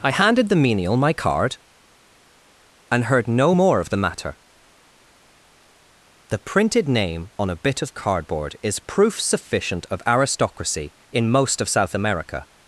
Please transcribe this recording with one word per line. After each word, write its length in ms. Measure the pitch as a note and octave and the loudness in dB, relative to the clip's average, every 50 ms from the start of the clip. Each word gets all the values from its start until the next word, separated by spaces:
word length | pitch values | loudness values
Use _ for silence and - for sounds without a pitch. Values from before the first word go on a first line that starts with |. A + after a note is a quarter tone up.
| - | 0
I 60 | C3+ | 0
handed 400 | C3 - G3 G#3+ A#3+ B3+ A#3+ G3+ | 2 2 2 4 4 2 2 2
the 60 | G#3 | 4
menial 420 | E3 C#3 B2 A2 G2 F2 F2 A2+ | 4 4 4 2 2 0 2 2
my 160 | B2+ C#3 D3+ E3 | 2 2 2 0
card, 440 | - - F2 C#2+ D2+ G2 C3 - - _ _ _ _ _ _ _ _ _ _ _ _ _ _ _ _ _ _ _ _ _ _ _ _ _ _ | 0 0 0 0 2 0 -2 -2 -8 _ _ _ _ _ _ _ _ _ _ _ _ _ _ _ _ _ _ _ _ _ _ _ _ _ _
and 140 | A#2+ B2 A#2+ | -2 0 0
heard 220 | A2 C3+ B2+ A2 | 2 0 0 2
no 280 | A#2+ A#2 B2 C3+ D#3+ | 2 2 2 4 4
more 280 | F#3 F3+ F#3 F#3+ C#3 G2 | 4 4 4 4 4 2
of 100 | E2 - | 0 -2
the 120 | G#2+ G2 | -2 -2
matter. 360 | G2 F2 E2+ - - C#2+ C#2 _ _ _ _ _ _ _ _ _ _ _ _ _ _ _ _ _ _ _ _ _ _ _ _ _ _ _ _ _ _ _ _ _ _ _ _ _ _ - | -2 -2 -4 -6 -12 -12 -12 _ _ _ _ _ _ _ _ _ _ _ _ _ _ _ _ _ _ _ _ _ _ _ _ _ _ _ _ _ _ _ _ _ _ _ _ _ _ -8
The 100 | A2 G#2 | -8 -6
printed 480 | _ - - F#3+ A3 A3 - A#3+ F#3+ C#3+ | _ -2 0 2 2 2 2 0 2 2
name 420 | B2+ A2+ G2+ E2+ E2 E2 E2+ F#2+ _ - | 0 0 0 0 -4 -6 -10 -10 _ -4
on 100 | G#2 F#2+ | -4 -4
a 80 | F2 | -4
bit 260 | D#2+ - C#3 C3+ - | -2 -2 -2 -2 -2
of 120 | F#2+ - _ | -6 -8 _
cardboard 600 | - - G#2+ F#2+ F2 D2+ - - D2+ D2 D2 - - - | -6 -2 -2 -2 -2 -2 -4 -6 -4 -4 -6 -10 -6 -6
is 160 | G#2+ G2 - | -4 -4 -4
proof 400 | _ - - - G3+ A3+ G3+ - | _ -4 2 4 4 4 2 -2
sufficient 680 | - - - - - - - G2 - - G2 F2 - - | -2 -2 -2 -4 -2 -4 -4 -2 -2 -2 -6 -6 -4 -6
of 100 | F#2+ F2+ - A#2 | -8 -4 0 0
aristocracy 840 | A#2+ B2+ C#3 - - - B2 G#2+ - - G#2 - - E2 D2+ C#2+ _ _ _ _ | 2 2 2 0 0 -2 -2 -2 -2 -6 -6 -6 -6 -6 -8 -10 _ _ _ _
in 180 | - B2 A#2 A2+ | -2 0 0 2
most 320 | A#2+ C3+ C3+ - - - | 2 2 2 0 -2 -4
of 60 | G#2+ - | -4 -2
South 260 | - A2+ G2 F2+ - | 0 0 0 0 -2
America. 540 | G2 G2+ G#2+ G2 E2 D#2 - - C2+ - _ _ _ _ | -2 -2 0 -2 -2 -6 -8 -10 -12 -12 _ _ _ _